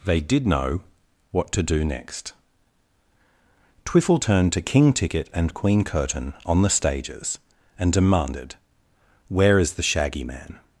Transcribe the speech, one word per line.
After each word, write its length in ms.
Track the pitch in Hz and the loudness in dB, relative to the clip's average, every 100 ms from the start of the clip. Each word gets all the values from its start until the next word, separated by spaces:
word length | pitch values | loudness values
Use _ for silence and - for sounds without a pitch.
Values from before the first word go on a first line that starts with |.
They 160 | - 82 | 0 0
did 260 | 76 143 123 | 2 0 2
know 340 | 71 65 85 - _ _ _ _ | 0 0 -4 -8 _ _ _ _
what 200 | 90 82 | -4 -2
to 100 | - | -4
do 220 | 82 78 | 0 0
next. 500 | 78 64 - - - _ _ _ _ _ _ _ _ _ _ _ _ _ _ _ | 0 -4 -10 -14 -14 _ _ _ _ _ _ _ _ _ _ _ _ _ _ _
Twiffle 360 | - 175 - 170 | 0 0 2 0
turned 320 | - 98 90 | 2 2 2
to 80 | 90 | 0
King 320 | - 135 147 | 0 4 4
Ticket 360 | 131 82 82 - | 2 -2 -4 -4
and 200 | - 85 | -2 -2
Queen 300 | - 101 104 | -2 0 0
Curtain 500 | 101 80 67 69 64 - | 0 -2 -2 -6 -8 -10
on 160 | - 87 | 0 2
the 80 | 98 | 2
stages 680 | - 76 69 64 62 - - _ _ _ - | 2 -2 -2 -8 -12 -10 -12 _ _ _ -2
and 140 | 90 | 0
demanded: 640 | 92 95 92 69 67 64 - _ _ _ _ _ _ _ | 4 4 2 0 -8 -12 -20 _ _ _ _ _ _ _
"Where 320 | 95 101 98 | 2 4 6
is 140 | 85 | 2
the 100 | - | -2
Shaggy 400 | - 80 73 71 | -4 -2 -2 -6
Man?" 380 | 62 65 76 - _ _ | -10 -12 -18 -20 _ _